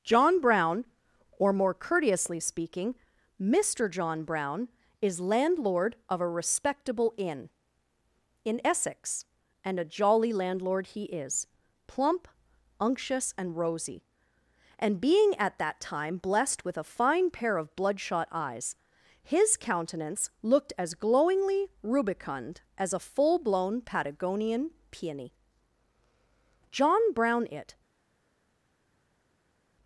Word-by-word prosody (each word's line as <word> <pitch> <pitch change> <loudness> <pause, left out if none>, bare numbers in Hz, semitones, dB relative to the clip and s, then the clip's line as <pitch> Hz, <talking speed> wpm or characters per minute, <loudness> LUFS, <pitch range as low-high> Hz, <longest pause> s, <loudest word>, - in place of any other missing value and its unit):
John 295 +11 +6
Brown 215 - +4 0.5
or, 195 +1 +4
more 195 -1 +2
courteously 185 - +1
speaking, 180 +8 -4 0.4
Mister 270 - +3
John 165 -4 -3
Brown 160 - -3 0.3
is 195 -5 0
landlord 220 - +1
of 185 -1 -1
a 175 - 0
respectable 235 - 0
inn, 160 - -6 0.9
in 225 +2 -2
Essex, 335 +3 0 0.4
and 190 -2 -3
a 170 - -2
jolly 210 +7 +3
landlord 185 0 -2
he 210 - -9
is - - -3 0.4
plump, 310 +7 0 0.5
unctuous, 260 +3 0
and 180 -3 -6
rosy; 165 -1 -4 0.8
and 210 -4 0
being 390 +7 +6
at - - -1
that - - -3
time 150 +5 -5
blessed 205 +8 +1
with 180 -2 -5
a - - -5
fine 290 - +2
pair 230 - -1
of 160 -1 -6
bloodshot 195 -3 -1
eyes, - - -5 0.5
his 430 +8 +5
countenance 170 - -3
looked 275 +6 +3
as 175 -2 -3
glowingly 380 - +3 0.2
rubicund 190 - -3
as 190 -2 -2
a 190 - -1
full 295 - +3
blown 205 - 0
Patagonian 210 - -3 0.2
peony. 140 -8 -9 1.4
John 380 +9 +4
Brown, 230 -1 +2
it - - -13
205 Hz, 110 wpm, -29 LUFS, 175-265 Hz, 1.4 s, John